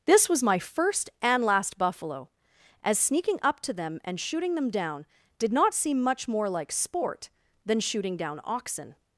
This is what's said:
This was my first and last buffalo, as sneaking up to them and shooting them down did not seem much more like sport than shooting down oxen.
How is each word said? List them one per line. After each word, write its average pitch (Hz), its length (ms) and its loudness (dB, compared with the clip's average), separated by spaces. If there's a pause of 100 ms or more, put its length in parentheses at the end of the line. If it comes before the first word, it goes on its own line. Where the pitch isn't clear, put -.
This 415 220 8
was 330 140 2
my 202 160 4
first - 520 -2 (120)
and 247 220 2
last 196 340 0
buffalo, 170 520 -4 (540)
as 208 140 2
sneaking 359 460 0
up - 180 0
to 262 120 -6
them 160 300 -6
and 185 160 -6
shooting 349 360 -4
them 277 140 -2
down 160 360 -4 (340)
did 220 140 2
not 359 220 4
seem 285 260 0
much 254 280 0
more 214 200 0
like 170 220 -4
sport - 600 -4 (360)
than 220 140 2
shooting 190 360 -2
down 151 280 -6
oxen. 185 500 -8 (220)